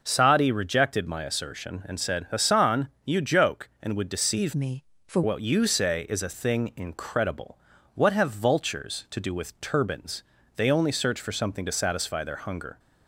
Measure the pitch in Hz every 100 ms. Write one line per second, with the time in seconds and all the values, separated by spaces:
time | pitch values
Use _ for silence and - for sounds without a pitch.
0 | - - 131 151 143 107 92 127 135 107
1 | 87 80 73 - 73 - - 90 - 95
2 | - 90 87 110 - 220 143 117 135 _
3 | - 180 139 175 120 - - _ 107 101
4 | 98 - - 214 185 147 135 131 _ -
5 | _ 196 110 98 110 185 226 - 92 85
6 | - 101 92 - 123 117 117 - 87 -
7 | - 120 101 73 - - _ - _ -
8 | 180 202 165 104 117 151 - 71 - -
9 | - - 95 87 87 _ - 151 107 76
10 | - - _ _ _ - 117 151 160 131
11 | 127 117 - - 104 95 90 - 92 90
12 | - 80 76 73 - 90 - - _ _